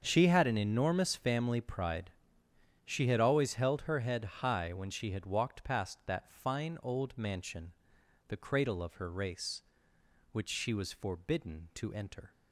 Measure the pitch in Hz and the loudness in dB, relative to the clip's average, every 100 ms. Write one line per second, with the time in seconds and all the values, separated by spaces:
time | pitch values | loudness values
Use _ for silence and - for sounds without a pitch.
0 | - - 175 180 135 110 104 110 151 180 | 4 6 8 8 6 4 2 4 4 2
1 | 180 - 127 120 120 120 - - 87 82 | 0 0 0 2 2 0 -2 -4 -2 -2
2 | 90 - _ _ _ _ _ _ - - | -6 -20 _ _ _ _ _ _ -8 0
3 | 127 120 117 151 139 - 131 143 - 151 | 2 6 6 6 2 2 0 0 -2 -2
4 | 120 120 107 - 131 104 85 95 95 - | 0 -2 -4 -4 -2 0 -2 -4 -6 -4
5 | 110 95 95 101 123 - - 123 92 - | -4 -4 0 0 0 -4 -2 -2 -2 -6
6 | - 92 - - 131 139 160 165 127 127 | -4 -4 -6 -6 -2 -2 -4 -6 -4 -2
7 | 135 - 107 92 - 85 85 - _ - | -2 -4 -4 -4 -6 -10 -12 -16 _ -20
8 | _ _ _ 104 - 139 131 92 85 - | _ _ _ -10 -2 0 2 0 -4 -6
9 | 90 90 98 87 - - _ _ _ _ | -6 -2 -4 -4 -8 -10 _ _ _ _
10 | _ _ _ 110 - - - 107 92 - | _ _ _ -6 -4 -4 -2 -2 -2 -4
11 | 104 87 - 165 85 78 82 - 110 104 | -4 -4 -2 -2 -2 -10 -12 -8 -6 -6
12 | 98 - - _ _ | -8 -12 -18 _ _